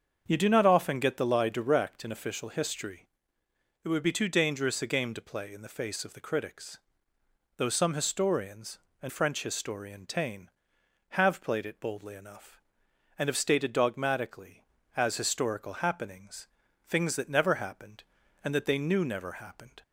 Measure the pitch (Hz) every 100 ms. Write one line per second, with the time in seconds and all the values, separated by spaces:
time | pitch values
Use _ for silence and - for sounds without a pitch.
0 | _ _ - 160 202 226 196 180 175 135
1 | 131 - 123 117 113 117 117 147 98 -
2 | 117 110 117 - 110 - 151 - 104 90
3 | _ _ _ _ _ _ _ _ 160 160
4 | 160 - 208 170 156 135 135 - 123 135
5 | 123 107 - 110 101 101 107 - 113 -
6 | 107 - - 156 95 - - - _ _
7 | _ _ _ _ _ - 123 - 170 147
8 | - - 190 156 98 104 107 - _ _
9 | 135 - 151 139 117 - - 101 101 101
10 | 95 - 143 98 90 _ _ _ _ _
11 | _ - 190 - - 110 104 - 117 104
12 | 104 101 101 104 - - _ _ _ _
13 | _ - 143 131 - 143 135 123 120 120
14 | 139 135 113 - 92 92 _ _ _ -
15 | 120 - 117 - 123 104 101 95 175 175
16 | 104 92 101 - - _ _ _ _ 165
17 | 170 143 131 143 180 156 98 - 101 107
18 | _ _ _ _ 147 143 - 139 147 196
19 | 151 98 90 - 107 - 123 - _